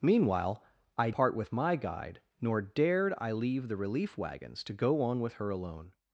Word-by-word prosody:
Meanwhile, 115 - +4 0.3
I 115 -1 +3
part 130 +3 +4
with 110 -1 -4
my 165 +10 +2
guide, 145 - -6 0.2
nor 115 -2 +2
dared 170 - +3
I 115 -1 -3
leave 125 +4 -1
the 105 -3 -3
relief 100 - -2
wagons 65 -6 -7
to - - -7
go 145 +8 +3
on 125 +1 +1
with 115 0 -2
her 105 -1 -4
alone. 90 -2 -7
115 Hz, 185 wpm, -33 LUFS, 100-130 Hz, 0.3 s, Meanwhile